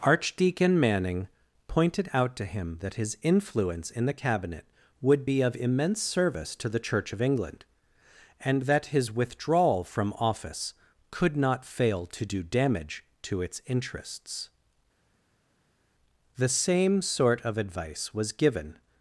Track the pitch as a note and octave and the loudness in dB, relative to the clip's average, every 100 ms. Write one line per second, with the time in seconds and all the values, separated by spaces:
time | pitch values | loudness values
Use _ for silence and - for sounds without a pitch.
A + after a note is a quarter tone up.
0 | C#3+ E3 - - F#3 F3 F3+ F3+ B2 G2+ | 4 4 2 2 0 4 4 6 4 4
1 | F#2 F2+ G2 _ _ _ - D#3+ E3+ F#3 | 0 -2 -6 _ _ _ -2 2 2 0
2 | F#3 C3 B2+ B2+ G2 G#2 E2+ E2 F#2+ - | -2 0 0 -2 -8 -6 -6 -6 -8 -6
3 | G#2+ - D#3 G3 G3 A#2+ F#2 E2+ D#2 A#2 | -6 -2 2 2 2 0 0 -2 -8 -2
4 | B2+ C#3 C3+ G#2+ F2 D#2+ - _ _ _ | -2 -2 -2 -2 -4 -10 -14 _ _ _
5 | B2+ C#3+ C3 C3+ B2 A#2 B2 B2+ D#3+ G#3+ | 4 4 4 2 2 0 0 0 0 -2
6 | - F#3 F3+ B2 - - A#2 A2 - G#2+ | -2 0 0 -2 -10 -8 -4 -4 0 -2
7 | - G2+ B2+ C3+ D#2+ - - _ _ _ | -2 -2 0 0 -2 -10 -20 _ _ _
8 | _ - - _ C3+ C3+ C3 D3 - D3 | _ -20 -20 _ -2 0 2 0 2 0
9 | A#2 A2 B2 - - E3 F3 F#2+ E2+ - | 0 -2 -2 -4 0 4 4 2 -2 -2
10 | G2+ - A2+ G#2+ D#2 - - - _ _ | -2 0 0 0 -8 -10 -10 -12 _ _
11 | _ - F3 D3 C3+ B2+ - - A#2+ F#2+ | _ -2 0 2 0 0 -6 0 0 0
12 | F2 - G#2+ G2 E2 A#2+ C3+ G2 D2+ - | -6 -8 -4 -4 0 2 2 0 -4 -14
13 | _ _ - F#2+ F2+ - - B2+ B2 - | _ _ -6 -4 -4 -8 -4 -4 -4 -10
14 | - - - - - _ _ _ _ _ | -12 -16 -12 -12 -12 _ _ _ _ _
15 | _ _ _ _ _ _ _ _ _ _ | _ _ _ _ _ _ _ _ _ _
16 | _ _ _ - B2+ - - F3+ F#3+ G3 | _ _ _ -2 0 2 2 4 4 4
17 | F3+ - B2 A#2+ A#2 G#2+ G2 F2+ E2 D2+ | 0 4 4 4 0 -4 -4 -6 -8 -8
18 | - G#2+ G#2+ - D3+ G#2+ D2+ - _ _ | -6 -4 -4 2 2 2 -8 -16 _ _